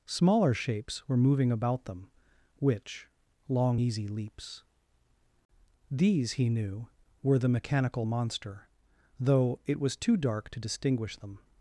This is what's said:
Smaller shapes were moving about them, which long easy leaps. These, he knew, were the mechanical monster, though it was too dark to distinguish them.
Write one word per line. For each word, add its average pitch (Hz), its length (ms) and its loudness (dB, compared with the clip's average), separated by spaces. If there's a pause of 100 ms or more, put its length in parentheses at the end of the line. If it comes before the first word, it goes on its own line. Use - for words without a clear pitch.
Smaller 185 480 4
shapes - 540 -6
were 131 100 0
moving 131 340 4
about 120 340 -2
them, 92 240 -14 (480)
which - 500 -2 (400)
long 123 320 2
easy 110 300 0
leaps. - 560 -10 (1300)
These, 143 420 2
he 123 160 2
knew, 110 380 -2 (360)
were 135 160 4
the 127 100 2
mechanical 123 560 0
monster, 113 680 -6 (500)
though 127 480 4
it 143 120 -2
was 135 180 -2
too 233 200 2
dark 117 340 -2
to - 80 -10
distinguish 117 580 -4
them. 98 220 -14 (220)